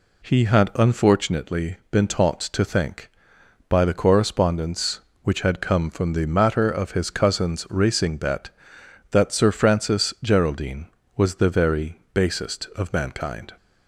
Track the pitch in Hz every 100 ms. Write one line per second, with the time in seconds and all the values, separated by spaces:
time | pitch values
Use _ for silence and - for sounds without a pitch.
0 | _ _ - 127 110 113 101 - 117 117
1 | 107 101 - 82 - 85 82 95 _ 107
2 | 101 - 90 - - - 101 98 76 -
3 | - _ _ _ _ _ _ 90 90 82
4 | 92 98 104 - 87 85 82 85 - -
5 | _ _ - 95 95 87 - 92 82 -
6 | 87 82 78 87 110 113 110 98 95 90
7 | 85 - 104 - 90 82 - 95 107 -
8 | 87 76 73 67 - _ - - - -
9 | _ 101 101 - 110 - 110 104 - 104
10 | - - 110 98 82 69 69 67 82 _
11 | _ - 95 - 95 90 82 78 78 85
12 | _ 98 90 - - - - - 95 87
13 | 67 - 73 57 - - _ _